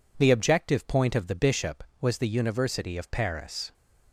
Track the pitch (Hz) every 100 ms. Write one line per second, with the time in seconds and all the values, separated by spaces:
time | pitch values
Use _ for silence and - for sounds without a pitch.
0 | _ - 135 120 - 160 - 139 - 135
1 | 127 117 90 92 139 - 80 - - _
2 | 127 - 117 117 113 110 131 - 90 87
3 | - - 104 78 73 - - _ _ _
4 | _